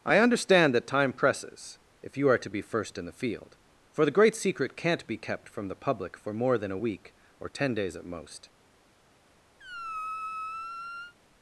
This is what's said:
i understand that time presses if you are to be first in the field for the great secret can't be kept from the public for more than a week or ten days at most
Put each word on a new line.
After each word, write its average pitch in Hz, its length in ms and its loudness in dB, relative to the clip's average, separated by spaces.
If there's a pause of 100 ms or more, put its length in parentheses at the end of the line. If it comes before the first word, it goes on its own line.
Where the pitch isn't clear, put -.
i 156 140 4
understand 190 560 6
that 117 140 2
time 135 260 2
presses - 640 -2 (240)
if - 160 -12
you 139 100 2
are 120 120 6
to - 100 -8
be 101 120 -4
first - 360 -6
in 90 80 -10
the 85 60 -12
field 87 460 -8 (340)
for 151 120 0
the 147 80 4
great 185 220 6
secret 180 420 -2
can't 165 300 -2
be 113 120 -6
kept - 300 -8
from 104 200 -10
the 92 80 -6
public 98 420 -4
for 104 160 -8
more 123 240 2
than 101 140 -4
a 95 60 -4
week 101 380 -4 (240)
or - 120 -10
ten 139 240 -2
days 92 240 -4
at - 80 -14
most 85 440 -14 (3000)